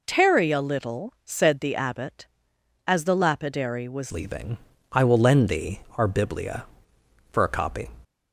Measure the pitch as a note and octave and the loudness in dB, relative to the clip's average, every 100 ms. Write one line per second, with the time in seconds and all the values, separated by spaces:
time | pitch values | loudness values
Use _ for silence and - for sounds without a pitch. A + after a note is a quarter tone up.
0 | - - F#4+ D#4+ D#3+ C#3+ C#3 C#3 A#2+ A#2 | -2 2 4 4 2 -2 -2 -4 -6 -10
1 | G#3 _ - - E3 C#3+ D3 - C3 B2 | -12 _ -14 2 2 2 -4 -4 -4 -6
2 | C3 _ - _ _ _ _ _ - F#3 | -12 _ -20 _ _ _ _ _ -2 -2
3 | D#3 F#3 F3 D3 D3 C#3 B2+ B2 B2 C3+ | 0 0 0 -2 -6 -6 -6 -6 -8 -10
4 | C3 - - - - A#2 - _ _ C3 | -10 -10 -10 -10 -8 -10 -12 _ _ 2
5 | B2+ A#2+ A#2+ C#3 G2+ D#2+ E2+ G2 - - | 6 6 8 6 4 0 -4 -10 -12 -2
6 | G#2+ F#2 G#2+ E2 F#2 - - _ _ _ | 0 0 -2 -4 -8 -10 -14 _ _ _
7 | _ _ _ - F#2 - - - - - | _ _ _ -2 0 -2 -4 -6 -12 -16
8 | - _ _ | -20 _ _